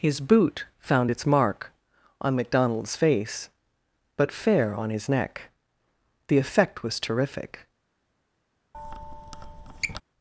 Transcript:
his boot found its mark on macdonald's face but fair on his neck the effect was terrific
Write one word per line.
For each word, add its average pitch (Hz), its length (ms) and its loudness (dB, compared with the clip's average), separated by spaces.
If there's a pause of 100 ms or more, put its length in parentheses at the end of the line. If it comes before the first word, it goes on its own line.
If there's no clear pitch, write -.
his 151 180 0
boot 190 460 4 (140)
found 123 320 2
its - 160 -2
mark 139 480 2 (480)
on 135 120 0
macdonald's 120 640 0
face 123 540 0 (640)
but 143 160 0
fair 135 420 2
on 110 160 -4
his 110 200 -6
neck - 400 -2 (800)
the 147 100 4
effect - 440 2
was - 200 -6
terrific - 680 -6 (2500)